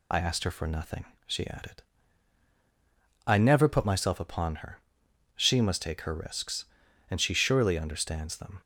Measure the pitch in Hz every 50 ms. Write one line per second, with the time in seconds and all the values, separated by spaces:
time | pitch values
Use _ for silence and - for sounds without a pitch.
0 | _ _ - 87 87 85 - - - 87 - - - 80 80 80 80 - - -
1 | - - _ _ _ - - - - - - - - - - - _ _ _ _
2 | _ _ _ _ _ _ _ _ _ _ _ _ _ _ _ _ _ _ _ _
3 | _ _ _ _ _ - 107 101 107 123 147 135 151 143 - 135 - 104 95 -
4 | - 98 87 - - - - 87 85 80 78 - - - - - _ _ _ _
5 | _ _ _ _ _ _ _ - - - 131 127 113 98 87 - - 82 78 -
6 | - - 80 80 - - - - - - - - - _ _ _ _ _ _ _
7 | _ - - 90 - - 92 - - - 135 135 120 98 87 80 80 78 - -
8 | - - 87 78 78 78 - - - - 98 95 _